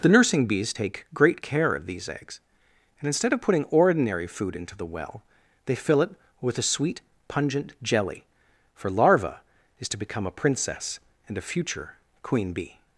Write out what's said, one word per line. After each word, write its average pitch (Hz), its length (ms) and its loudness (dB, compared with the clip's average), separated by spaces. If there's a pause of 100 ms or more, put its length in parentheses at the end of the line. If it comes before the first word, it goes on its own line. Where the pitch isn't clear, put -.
The 160 80 6
nursing 180 380 6
bees 101 260 -2
take - 420 -8
great 160 300 4
care 143 320 -2
of 78 120 -8
these 90 220 -10
eggs, - 300 -14 (640)
and 143 80 -4
instead 233 240 0
of 247 80 0
putting 165 240 2
ordinary 147 640 2
food 92 260 -4
into 87 220 -10
the 98 80 -8
well, 82 400 -10 (420)
they 131 80 0
fill 143 280 2
it 180 100 -2 (280)
with 123 160 -2
a 123 60 -2
sweet, - 380 -2 (260)
pungent 143 460 -2 (100)
jelly, 101 420 -2 (480)
for - 180 -6
larva 113 500 4 (400)
is - 80 -8
to - 80 -6
become 101 280 -6
a 92 60 -2
princess - 680 -2 (260)
and 104 100 -8
a - 40 -4
future - 540 -6 (280)
queen 98 300 -2
bee. - 260 -8 (180)